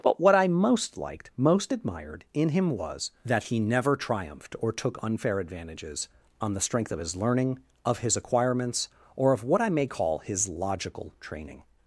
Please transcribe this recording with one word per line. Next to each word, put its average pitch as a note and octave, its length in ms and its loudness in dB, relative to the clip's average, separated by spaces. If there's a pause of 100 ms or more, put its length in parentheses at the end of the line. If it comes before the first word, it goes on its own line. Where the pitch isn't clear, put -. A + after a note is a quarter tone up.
"But - 160 4
what F#3+ 160 8
I F#3+ 140 6
most G#3 480 2
liked, C#2+ 400 -10
most E3+ 380 4
admired, F2 600 -6
in D#3 180 2
him F3+ 200 2
was, D#2+ 400 -6 (160)
that A2+ 200 0
he A#2 120 0
never B2 380 2
triumphed F#2 640 -6
or A2+ 120 0
took - 300 -4
unfair A2 380 0
advantages E2 680 -10 (320)
on G#2+ 140 -2
the G2 80 -2
strength A2+ 300 0
of F#2+ 80 -4
his E2+ 160 -6
learning, B2+ 420 2 (260)
of B2 140 2
his A#2 180 0
acquirements, B2 760 0 (260)
or C3+ 180 4
of A2+ 100 -2
what D#3+ 160 2
I A3+ 100 2
may C#3+ 180 2
call D#2+ 320 -2
his G2 280 -2
logical F#2 720 -6
training. D2 440 -14 (240)